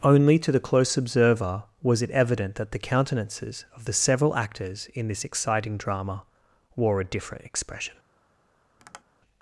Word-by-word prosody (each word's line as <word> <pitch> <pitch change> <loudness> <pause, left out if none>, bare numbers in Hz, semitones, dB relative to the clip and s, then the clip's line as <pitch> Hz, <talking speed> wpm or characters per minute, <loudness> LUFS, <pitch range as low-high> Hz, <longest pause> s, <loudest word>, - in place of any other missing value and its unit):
Only 145 +3 +8
to 160 -1 0
the 135 - +4
close 130 +1 +2
observer 115 -6 +3 0.2
was 120 -2 +3
it 120 - -2
evident 120 -6 +1
that 110 - -7
the - - -6
countenances 125 -4 -2
of 120 -4 -18
the - - -4
several 145 +3 +4
actors 105 -4 -5
in 115 -3 -5
this 105 0 -4
exciting 110 -1 -2
drama 95 -1 -5 0.5
wore 110 -5 +1
a 95 - -3
different 95 - -9
expression. - - -6
115 Hz, 145 wpm, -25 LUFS, 105-130 Hz, 0.5 s, Only